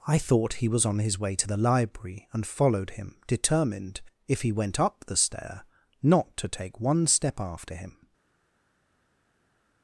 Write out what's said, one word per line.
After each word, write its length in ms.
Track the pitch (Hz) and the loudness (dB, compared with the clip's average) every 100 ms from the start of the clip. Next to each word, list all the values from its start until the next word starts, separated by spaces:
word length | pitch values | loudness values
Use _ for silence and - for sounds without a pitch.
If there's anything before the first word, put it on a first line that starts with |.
| - | 2
I 100 | 156 | 0
thought 360 | - 120 110 | 4 4 4
he 140 | - 117 | 0 0
was 180 | 117 | 2
on 120 | 110 104 | 2 0
his 220 | 107 98 | 0 -2
way 160 | 101 | -2
to 120 | 98 101 | -2 -2
the 100 | 104 | 2
library, 680 | 117 127 113 - 92 98 _ | 4 4 0 -4 -12 -12 _
and 140 | 117 104 | -6 -6
followed 440 | - 139 104 95 | 2 2 4 -2
him, 280 | - 98 - - | -8 -12 -14 -4
determined, 720 | 120 - 156 139 101 95 98 - _ - | 0 2 2 0 -4 -10 -12 -18 _ -4
if 140 | 135 | -2
he 100 | 117 | 0
went 280 | 104 101 117 | 0 -2 0
up 260 | 180 _ | -2 _
the 120 | - 98 | -4 0
stair, 480 | - - - - - _ _ _ | 0 -2 -12 -14 -18 _ _ _
not 340 | 135 175 - - | 4 4 2 -8
to 100 | 95 | -8
take 340 | - 92 - | -8 -10 -4
one 240 | 120 160 | 0 2
step 340 | 160 - - - | 4 2 2 -4
after 360 | 95 82 - | -8 -8 -12
him. 320 | 85 92 - _ _ _ _ _ _ _ _ _ _ _ _ _ _ _ _ _ _ | -12 -14 -18 _ _ _ _ _ _ _ _ _ _ _ _ _ _ _ _ _ _